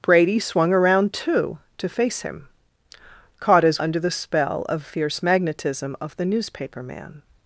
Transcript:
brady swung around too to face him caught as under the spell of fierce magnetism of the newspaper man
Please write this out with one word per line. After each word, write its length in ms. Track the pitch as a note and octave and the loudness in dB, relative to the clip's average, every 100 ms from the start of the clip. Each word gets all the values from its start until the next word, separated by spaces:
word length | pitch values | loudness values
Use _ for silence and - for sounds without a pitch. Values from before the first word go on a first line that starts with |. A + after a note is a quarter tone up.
brady 380 | - F3 F3 A3 | 6 6 6 0
swung 340 | - F3 E3 | 0 0 4
around 400 | F#3+ F3+ F#3+ G3+ | 4 4 4 2
too 460 | - - D4 D#3+ D#3+ _ - | -2 -2 -2 -2 -8 _ -10
to 100 | F3+ | -8
face 360 | - A#3+ - | -2 -4 -4
him 240 | D3+ - C#3 _ _ _ _ - - - _ _ | -10 -12 -20 _ _ _ _ -20 -20 -20 _ _
caught 240 | - F3+ | 4 6
as 180 | E3 D3+ | 6 2
under 240 | D#3+ E3 | -2 -2
the 100 | F3 | -4
spell 560 | - - D#3+ C#3 - - | -6 -4 -2 0 -4 -4
of 160 | D#3+ | -6
fierce 380 | - E3 D3+ - | -6 -6 -4 -4
magnetism 720 | F3 F#3 F3 D3+ D3 C3+ C#3 - | 0 0 0 -4 -6 -6 -8 -10
of 160 | D3+ - | -12 -6
the 100 | F3+ | -2
newspaper 560 | A3 G#3+ - C3+ B2 | -2 -6 -10 -12 -10
man 400 | B2+ - - D3 _ _ | -12 -14 -16 -18 _ _